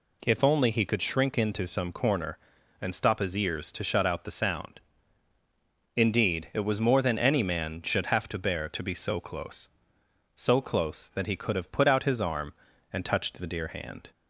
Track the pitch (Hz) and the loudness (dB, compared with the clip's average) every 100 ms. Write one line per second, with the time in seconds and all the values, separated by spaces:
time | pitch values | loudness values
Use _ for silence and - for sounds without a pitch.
0 | _ _ - 110 139 151 123 113 101 101 | _ _ 0 4 6 6 4 2 0 0
1 | - - 135 123 107 104 92 - 87 - | 0 0 2 2 0 0 -2 -2 -4 0
2 | 117 95 80 - _ _ _ _ 95 - | 0 2 -2 -8 _ _ _ _ -6 0
3 | 117 110 95 95 95 80 - - 104 107 | 2 2 -2 0 -2 -2 -6 -6 0 2
4 | 92 87 - - 104 82 - - _ _ | 2 0 -4 -2 -2 -2 -8 -16 _ _
5 | _ _ _ _ _ _ _ _ _ - | _ _ _ _ _ _ _ _ _ 2
6 | 113 113 104 82 - 117 104 104 113 135 | 4 6 2 0 -4 -2 -2 2 4 4
7 | 123 113 127 147 95 85 80 82 - 104 | 2 2 2 2 0 -2 -4 -6 -2 -2
8 | 90 113 - 98 95 85 78 - 92 87 | 2 0 0 -4 -2 -2 -4 -6 -6 -4
9 | - 87 - 78 73 - - _ _ _ | -4 -4 -6 -10 -8 -12 -16 _ _ _
10 | _ _ _ - - 131 - 104 78 - | _ _ _ -4 2 2 2 0 0 -4
11 | - - 95 95 - 95 85 - 139 131 | -8 -6 -4 -4 -2 -4 -4 2 4 4
12 | 143 120 90 78 73 - _ _ _ 92 | 0 0 -2 -2 -6 -10 _ _ _ -6
13 | - 98 - - 85 85 80 - - - | 0 -2 -2 -6 -6 -4 -4 -6 -10 -12
14 | - _ | -16 _